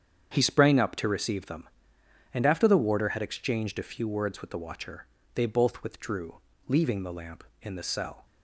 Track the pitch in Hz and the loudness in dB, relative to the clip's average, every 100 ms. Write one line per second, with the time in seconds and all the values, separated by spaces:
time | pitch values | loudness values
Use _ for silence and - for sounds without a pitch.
0 | _ _ _ - 127 - 143 139 107 - | _ _ _ 0 2 6 6 6 4 0
1 | 107 98 - 101 - 82 - _ _ _ | -2 -2 -2 -4 -6 -12 -14 _ _ _
2 | _ _ _ 123 131 160 220 190 107 104 | _ _ _ 0 2 4 6 6 4 2
3 | 104 107 104 - - 113 107 - - - | 0 -2 -6 -6 -4 -2 -2 -6 -10 -6
4 | 113 104 104 - 95 87 82 - - 82 | -4 -2 -4 -6 -10 -10 -10 -12 -12 -14
5 | - _ _ - 117 120 120 - 110 - | -18 _ _ -2 0 2 2 0 -12 -10
6 | - 95 82 - _ _ - 143 147 98 | -6 -6 -6 -14 _ _ 0 2 2 -2
7 | 92 87 82 82 - _ 107 92 - - | -6 -8 -10 -14 -20 _ -10 -8 -6 -6
8 | 92 - _ _ | -6 -10 _ _